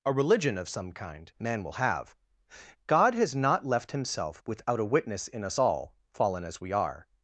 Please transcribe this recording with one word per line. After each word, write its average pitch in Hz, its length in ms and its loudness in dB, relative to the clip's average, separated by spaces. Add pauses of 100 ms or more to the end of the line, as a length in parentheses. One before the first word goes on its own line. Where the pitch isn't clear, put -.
A 139 80 2
religion 139 460 2
of 90 100 -6
some 92 260 -8
kind 82 460 -12
man 113 240 -2
will 73 100 -8
have. 101 420 -2 (720)
God 190 260 6
has 214 220 0
not 139 300 2
left 123 260 0
Himself 117 560 -4
without 117 320 -2
a 110 60 2
witness 107 420 0
in 110 160 -8
us 98 160 -4
all, 92 360 0 (200)
fallen 92 280 0
as 85 180 -10
we 92 120 -6
are. 90 340 -2 (180)